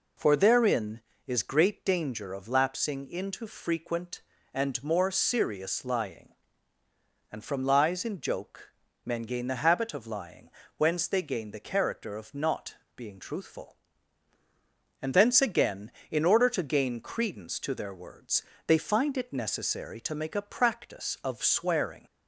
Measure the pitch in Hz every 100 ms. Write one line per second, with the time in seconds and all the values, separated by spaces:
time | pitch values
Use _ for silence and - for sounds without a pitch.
0 | _ _ 151 147 202 240 226 135 107 110
1 | _ _ - 123 - 143 190 208 - 180
2 | 151 110 98 95 98 131 131 - - 139
3 | 139 175 196 - 220 - - 165 - 170
4 | 180 - _ _ _ 135 139 120 139 170
5 | 185 - - 240 156 98 95 - 127 123
6 | 101 85 - _ _ _ _ _ _ _
7 | _ _ _ 107 - 135 131 139 156 180
8 | 233 190 - 98 101 - - _ _ _
9 | - 117 113 123 123 123 151 175 110 139
10 | 110 107 87 90 90 - - _ 156 175
11 | - 190 151 120 107 101 - 196 147 98
12 | 110 107 110 143 156 139 - - _ -
13 | 113 95 - - - - - _ _ _
14 | _ _ _ _ _ _ _ _ _ _
15 | 135 170 240 - 262 165 117 98 104 -
16 | - 160 160 220 247 - 143 147 131 120
17 | - - 233 117 82 - - 120 101 92
18 | 87 78 - - - - - 160 - 214
19 | 294 262 - 131 110 - - 104 80 107
20 | - 151 156 202 - - 240 214 - -
21 | - - 131 120 - - 175 165 104 78
22 | - _